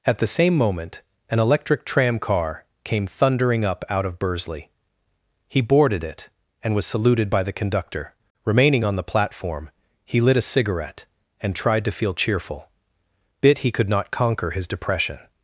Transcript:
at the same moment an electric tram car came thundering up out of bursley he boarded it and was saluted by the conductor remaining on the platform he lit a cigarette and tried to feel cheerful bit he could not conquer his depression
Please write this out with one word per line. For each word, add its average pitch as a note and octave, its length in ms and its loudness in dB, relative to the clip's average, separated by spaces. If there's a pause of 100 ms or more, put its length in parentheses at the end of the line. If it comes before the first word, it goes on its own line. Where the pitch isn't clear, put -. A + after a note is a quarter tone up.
at B2 140 2
the A2 100 0
same F3 300 2
moment F#2 440 -2 (260)
an A2+ 120 0
electric C3+ 440 2
tram B2 360 0
car E2 440 -2 (220)
came G#2 200 -2
thundering B2 600 0
up F#2 240 -2
out G2 160 -2
of F2 120 -8
bursley E2+ 520 -6 (800)
he C3+ 140 0
boarded A#2 420 4
it - 260 -12 (340)
and A2 100 0
was G#2 120 2
saluted A2+ 440 2
by G2 140 0
the F#2+ 80 -4
conductor F#2 640 -6 (320)
remaining B2 380 4
on G2+ 120 0
the F#2 80 -2
platform E2 680 -4 (360)
he A#2 160 0
lit B2+ 160 4
a A#2 40 2
cigarette F#2 640 -2 (360)
and G2 120 -2
tried A2 320 0
to G#2 60 0
feel G2 220 -2
cheerful - 560 -4 (720)
bit C#3+ 180 6
he B2 120 0
could G#2 180 0
not G2+ 220 -2
conquer A2+ 400 -2
his F#2 160 -4
depression F#2 520 -4 (240)